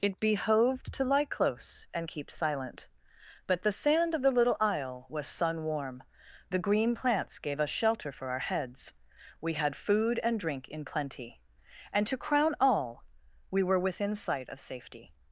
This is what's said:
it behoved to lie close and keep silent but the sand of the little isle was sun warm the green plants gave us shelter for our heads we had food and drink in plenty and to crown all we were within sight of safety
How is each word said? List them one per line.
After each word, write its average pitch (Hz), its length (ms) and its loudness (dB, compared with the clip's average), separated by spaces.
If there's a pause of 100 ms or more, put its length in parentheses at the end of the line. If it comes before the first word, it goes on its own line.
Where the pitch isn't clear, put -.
it 202 160 -2
behoved 220 760 2
to 269 80 -2
lie 277 220 2
close - 680 -2
and 170 140 -4
keep - 240 -8
silent 143 580 -2 (560)
but 180 160 0
the 208 100 4
sand 320 440 2
of 269 80 -2
the 269 80 6
little 240 280 4
isle 135 500 -2
was 147 180 -2
sun 165 360 0
warm 139 380 -4 (480)
the 180 140 0
green 220 320 2
plants 220 460 0
gave 143 200 -4
us 147 100 2
shelter 220 420 0
for 131 180 -8
our 127 160 -4
heads 135 480 -4 (480)
we 165 120 -2
had 147 220 0
food 220 460 2
and 233 160 0
drink 147 300 -4
in 156 160 -6
plenty 139 580 -6 (500)
and 208 140 2
to 254 120 -2
crown 294 420 2
all 151 460 2 (440)
we 190 140 2
were 185 160 4
within 202 340 -2
sight 147 360 -2
of - 100 -10
safety - 560 -8 (160)